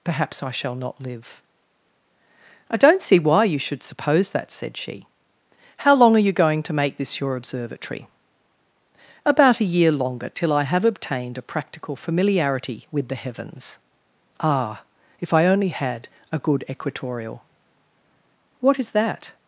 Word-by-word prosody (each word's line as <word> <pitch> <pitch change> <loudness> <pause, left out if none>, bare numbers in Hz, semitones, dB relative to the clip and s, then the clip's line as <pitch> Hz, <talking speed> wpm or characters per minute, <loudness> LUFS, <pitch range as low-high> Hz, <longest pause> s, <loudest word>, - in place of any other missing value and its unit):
Perhaps 160 -3 -3
I 130 - -6
shall 125 0 -4
not 125 +3 -8
live.' 125 -3 -13 1.3
'I - - +2
don't 315 +10 +7
see 190 - +6
why 155 +6 +4
you 170 -10 +1
should 135 -1 -5
suppose 170 +7 0
that,' - - -5
said - - -10
she. - - -9 0.7
'How 280 - +6
long 240 -5 +8
are 215 -2 +5
you 200 - +3
going 155 -4 +2
to 155 - -6
make 145 -2 -1
this 140 -3 -3
your 135 -2 -3
observatory?' 125 -1 -8 1.2
'About 275 -5 +6
a 220 - +2
year 175 -3 +4
longer 130 -4 -3
till 170 -3 0
I 145 0 +2
have 180 +9 0
obtained 130 - -2
a 130 - -9
practical 155 +2 -8
familiarity 165 - -1
with 140 -5 -4
the 135 - -4
heavens. 125 -1 -10 0.6
Ah, 130 -9 -1 0.4
if 175 - -6
I 160 +1 +6
only 190 +1 +3
had 125 -7 -5 0.2
a 160 - -2
good 140 -1 -1
equatorial!' 125 -4 -8 1.2
'What 275 +1 +4
is 245 -4 -4
that?' 215 +1 -1
150 Hz, 155 wpm, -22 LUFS, 130-190 Hz, 1.3 s, long